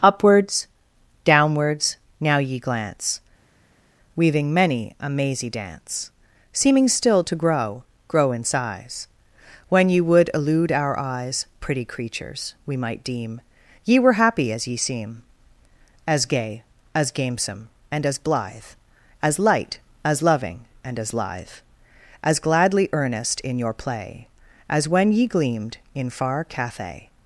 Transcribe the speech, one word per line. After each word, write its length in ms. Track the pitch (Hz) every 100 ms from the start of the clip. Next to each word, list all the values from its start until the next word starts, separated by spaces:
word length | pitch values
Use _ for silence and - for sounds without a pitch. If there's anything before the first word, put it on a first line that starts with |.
Upwards, 600 | 196 196 208 202 196 - - _ _ _ _ _
downwards, 720 | - 151 151 147 147 147 - - _ _
now 160 | 151 147
ye 200 | 135 127
glance, 640 | 131 117 104 - - - _ _ _ _ _ _ _ _ _ -
Weaving 380 | 165 151 147
many 400 | 165 185 123 104 _
a 100 | 143
mazy 400 | 139 139 131 120
dance; 640 | 110 98 80 - - - _ _ _ _
Seeming 360 | - 277 269 262
still 360 | - 240 196
to 100 | 170
grow 480 | 165 165 151 110 113 _ _ _
grow 240 | 156 139
in 120 | 117
size 640 | 120 135 120 95 123 - - _ _ _ - - _
When 200 | 185 185
ye 100 | 180
would 300 | 165 170 165 -
elude 360 | 143 160 170
our 280 | 143 143 -
eyes 480 | 135 127 127 131 - _
Pretty 240 | - 135
creatures! 720 | 117 - 117 - - 139 - _
we 120 | - 131
might 260 | 117 -
deem 400 | - 123 113 117 _ _ _ _ -
Ye 120 | 254
were 240 | 254 214
happy 300 | 226 226 123
as 160 | 113 123
ye 80 | 120
seem 480 | - 123 107 113 _ _ _ _ _ _ _ _ -
As 200 | 151 -
gay, 400 | 135 110 110 _ _ _
as 160 | 160 147
gamesome, 600 | - 131 120 - 98 110 _ _
and 160 | 151 143
as 140 | 135
blithe, 580 | 156 139 95 110 - - _ _ _ _
As 160 | 151 151
light, 400 | 214 160 - - _ _ 151
as 160 | 151
loving, 440 | 170 147 95 87 120 -
and 160 | 131 120
as 120 | 107
lithe, 360 | 117 95 90 82 - _ _ _ - - -
As 160 | 156 151
gladly 500 | 160 160 190 196 196
earnest 460 | 151 135 113 - -
in 180 | 131 123
your 160 | 117
play, 540 | 110 - 117 98 - - _ - _ -
As 180 | 151 147
when 240 | 180 202
ye 140 | 214 240
gleamed 520 | 180 135 113 107 - _ 139
in 160 | 127
far 320 | - 131 139
Cathay. 680 | 165 - 120 - 92 69 - _